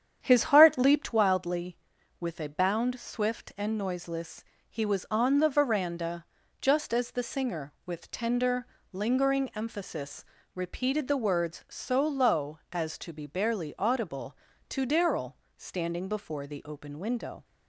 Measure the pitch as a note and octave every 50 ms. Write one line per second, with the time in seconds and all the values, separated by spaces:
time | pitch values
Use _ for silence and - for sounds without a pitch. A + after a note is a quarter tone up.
0 | _ _ _ _ - - B3+ A#3+ - - C#4+ D4 D#4 D#4 D#4 B3+ B3+ C#4 C#4+ D4+
1 | - - - A3 G#3 F#3+ F#3 F#3 - F3+ F3+ F3 F3 F#3 - _ _ _ _ _
2 | _ _ _ _ E3+ E3+ E3 - D#3 C#3+ D3 - F#3 F#3+ G#3 A3 A#3+ B3+ B3 B3
3 | - - - - G#3 G#3+ A3+ - - - - - G3+ G#3+ A3 G#3+ G3 F#3 F3+ F3
4 | - E3+ E3 E3 E3+ - - - - _ _ _ _ _ _ - A3 G#3 G3+ F#3
5 | - - G#3 A3 A#3+ C4 C#4 C#4+ D#4 D#4 B3+ D4 C#4+ B3+ A3 G3 F#3 E3+ E3+ E3
6 | E3+ E3 E3+ E3+ - _ _ _ _ _ _ _ - C4 C#4+ D4+ - - A#3 A#3+
7 | A#3+ - _ B3 B3 - - C#4 C4+ B3 F#3+ D#3 C#3 C#3+ _ _ _ - F3 D#3+
8 | - - - - A#3+ A#3 A#3+ A#3+ B3 B3+ B3 B3 A#3+ _ _ _ _ _ - F#3
9 | G#3 A3+ B3+ C4 C4+ C4+ C4+ C4+ C4+ C4 - G#3+ A3 A3+ - G#3 F#3 - - D#3
10 | C#3+ - - - - - _ _ _ _ _ F3+ F3+ - - - B3+ B3+ C4+ D4+
11 | C4+ B3 C#4+ C4+ A3+ G#3 F3+ E3+ E3+ E3 - - - _ - - - - B3+ C4
12 | D4 D#4 C#4+ C4+ C4 A#3 F3+ D#3 C#3+ D3 D#3 - _ _ - F3 E3 D#3 - -
13 | - F3 D3+ D3+ D3 D3 - F3+ G#3 A#3 A#3 G3+ E3 D3 - - F#3+ A3+ C4 B3
14 | G#3+ D#3+ C#3 C#3 A#2+ A#2+ - _ _ _ _ _ _ _ - C4+ C4+ A#3+ D4 E4
15 | F4 E4+ G#3+ D3 B2+ B2 - _ _ _ _ _ - - - F#3 E3+ E3+ E3+ F3
16 | F#3 F#3+ G#3+ G3+ - - D#3 C#3+ C#3+ C#3 D3 C#3+ - D3 D3+ - - D3 C#3+ D3+
17 | F#3 A3+ B3 A#3 D#3+ C3 F#2 - - _ _ _ _